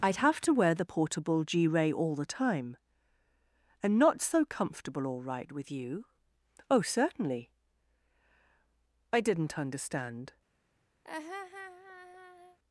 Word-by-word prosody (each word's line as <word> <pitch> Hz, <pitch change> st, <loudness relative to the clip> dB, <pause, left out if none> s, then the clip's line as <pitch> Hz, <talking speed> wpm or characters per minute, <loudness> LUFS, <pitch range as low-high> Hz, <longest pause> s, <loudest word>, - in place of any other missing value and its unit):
I'd 195 Hz, -1 st, +3 dB
have 295 Hz, +5 st, +4 dB
to 330 Hz, -, +4 dB
wear 185 Hz, -, +5 dB
the 180 Hz, +2 st, -3 dB
portable 160 Hz, -1 st, -1 dB
G 170 Hz, +2 st, +2 dB
ray 160 Hz, -1 st, +3 dB
all 155 Hz, +1 st, -1 dB
the 145 Hz, 0 st, -4 dB
time, 155 Hz, -, -2 dB, 1.1 s
and 205 Hz, +2 st, +3 dB
not 310 Hz, +2 st, +6 dB
so 325 Hz, -2 st, +3 dB
comfortable. 145 Hz, -, -5 dB
All 130 Hz, -1 st, -5 dB
right 130 Hz, 0 st, -8 dB
with 140 Hz, -1 st, -10 dB
you?" 140 Hz, -, -8 dB, 0.7 s
"Oh, 260 Hz, -4 st, +7 dB
certainly. 145 Hz, -, -1 dB, 1.6 s
I 235 Hz, -, +5 dB
didn't 165 Hz, -9 st, 0 dB
understand." 130 Hz, -3 st, -6 dB
160 Hz, 115 wpm, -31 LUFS, 140-215 Hz, 1.6 s, Oh